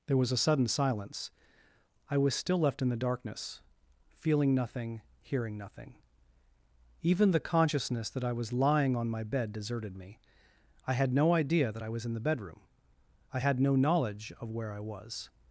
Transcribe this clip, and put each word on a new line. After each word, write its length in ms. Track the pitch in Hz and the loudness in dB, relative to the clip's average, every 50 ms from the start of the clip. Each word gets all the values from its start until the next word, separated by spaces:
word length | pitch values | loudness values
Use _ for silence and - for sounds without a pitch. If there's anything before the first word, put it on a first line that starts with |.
| _ | _
There 100 | - 139 | 2 2
was 140 | 131 127 117 | 2 4 2
a 60 | 127 | 2
sudden 300 | 120 - 156 156 139 123 | 2 2 2 4 4 2
silence. 640 | 113 - - 139 135 117 104 101 - - - - - _ _ _ _ _ _ _ _ _ _ _ _ _ _ _ - | 2 2 0 0 0 0 -2 -6 -10 -10 -12 -12 -12 _ _ _ _ _ _ _ _ _ _ _ _ _ _ _ -2
I 80 | 143 | 0
was 180 | 139 139 139 - | 2 2 2 0
still 240 | - - - 185 180 | 0 -2 0 0 2
left 220 | 160 143 131 - | 2 0 0 0
in 80 | 135 127 | 0 0
the 80 | 120 | 0
darkness; 640 | 113 123 123 127 - - 110 - - - - - - _ _ _ _ _ _ _ _ _ _ | 0 -2 -2 -4 -4 -6 -10 -10 -8 -10 -12 -12 -16 _ _ _ _ _ _ _ _ _ _
feeling 440 | _ - - 156 151 147 147 139 135 | _ -4 0 2 2 4 4 4 4
nothing, 460 | 131 123 - - 127 117 117 117 110 _ _ _ _ | 2 0 -2 -6 -8 -6 -6 -8 -10 _ _ _ _
hearing 380 | _ - 143 127 117 110 107 104 | _ -4 -2 -2 -2 -4 -6 -8
nothing. 340 | 101 95 _ - 113 - 123 - _ _ _ _ _ _ _ _ _ _ _ _ _ _ _ _ _ - _ _ - | -10 -12 _ -16 -18 -18 -20 -20 _ _ _ _ _ _ _ _ _ _ _ _ _ _ _ _ _ -20 _ _ 0
Even 260 | 170 180 175 208 196 | 2 4 4 4 4
the 160 | 175 156 - | 4 2 0
consciousness 640 | - - 165 165 151 - 139 - - 123 117 110 - | 2 2 2 4 4 2 -2 -2 -2 -4 -4 -4 -6
that 140 | - 131 120 | -6 -4 -4
I 100 | 123 120 | -2 -2
was 180 | 117 117 107 | -4 -4 -2
lying 440 | 120 123 135 143 151 151 139 135 123 | 0 2 2 4 4 4 2 2 0
on 160 | 120 117 117 | 0 -2 -2
my 120 | 113 113 110 | -4 -4 -4
bed 280 | 107 127 131 117 107 | -4 -4 -4 -4 -4
deserted 440 | 104 110 104 107 120 117 107 101 92 | -6 -8 -8 -6 -6 -6 -6 -8 -10
me. 240 | 95 90 95 110 _ _ _ _ _ _ _ _ _ _ _ _ - _ | -12 -14 -16 -18 _ _ _ _ _ _ _ _ _ _ _ _ -12 _
I 60 | - 131 | -4 0
had 200 | 120 135 131 123 | 0 0 2 4
no 220 | 139 151 165 170 | 4 4 4 4
idea 360 | 165 151 135 165 170 135 110 | 2 2 2 2 2 2 0
that 140 | 104 113 | -2 -6
I 80 | 113 110 | -6 -6
was 160 | 113 117 110 | -6 -4 -4
in 80 | 117 117 | -4 -4
the 60 | 113 | -2
bedroom; 400 | 113 151 160 127 104 85 - - - _ _ _ _ _ _ _ _ _ _ _ _ _ - | 0 0 0 0 -4 -10 -14 -18 -20 _ _ _ _ _ _ _ _ _ _ _ _ _ -6
I 60 | 127 | 0
had 200 | 117 143 135 123 | 0 2 2 4
no 160 | 135 139 139 | 4 4 6
knowledge 580 | 131 131 147 175 170 127 107 104 104 107 - - - | 6 6 4 4 2 2 0 -4 -8 -12 -14 -10 -10
of 120 | 120 113 | -8 -6
where 200 | 110 113 113 107 | -6 -6 -6 -6
I 100 | 104 104 | -8 -8
was. 500 | 107 110 107 95 101 113 - - - - _ _ _ _ | -8 -8 -8 -10 -12 -12 -12 -12 -14 -14 _ _ _ _